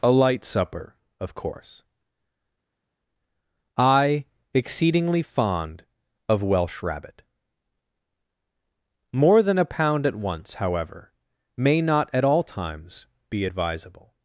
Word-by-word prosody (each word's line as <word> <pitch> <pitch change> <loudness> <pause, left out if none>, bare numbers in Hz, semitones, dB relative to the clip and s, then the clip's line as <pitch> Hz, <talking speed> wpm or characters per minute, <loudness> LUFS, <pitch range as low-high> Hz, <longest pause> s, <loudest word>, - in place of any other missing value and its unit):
A 120 - +6
light 130 0 +4
supper - - -4 0.2
of - - -9
course. - - -11 1.9
I 140 +3 +4 0.3
exceedingly 170 +6 +1
fond 85 - -3 0.4
of 110 -2 +2
Welsh 95 -3 -1
rabbit. - - -8 1.9
More 165 - +6
than 200 -3 +1
a 180 - +5
pound 150 -2 0
at 140 - 0
once, 95 -6 -7
however, 90 -4 -5 0.4
may 140 +6 +3
not 155 -2 +1
at 130 +1 +2
all 155 +5 +4
times 85 - -9 0.2
be 100 -3 -3
advisable. 85 -3 -6
130 Hz, 105 wpm, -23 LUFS, 95-150 Hz, 1.9 s, A